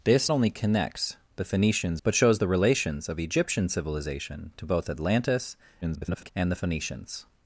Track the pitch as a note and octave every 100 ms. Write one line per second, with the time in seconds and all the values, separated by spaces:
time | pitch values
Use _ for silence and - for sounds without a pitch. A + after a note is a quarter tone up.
0 | - C3 - D3 A2+ - G#2+ G#2+ - -
1 | - - _ - F#2+ F#2+ G#2+ G#2+ F2+ E2
2 | - - A#2+ G#2+ G2 F#2 G#2 C3+ F2 D2
3 | - D#2+ E2 D#3+ F3 - F2+ F2+ D2+ D2+
4 | D2 C#2 - D2 D#2+ - D#2 F2 - D2+
5 | D#2+ A2+ A#2+ B2+ - - - _ E2 D#2
6 | E2 F#2 - G2 F2 F2 F2+ D#2+ - C2
7 | - - - _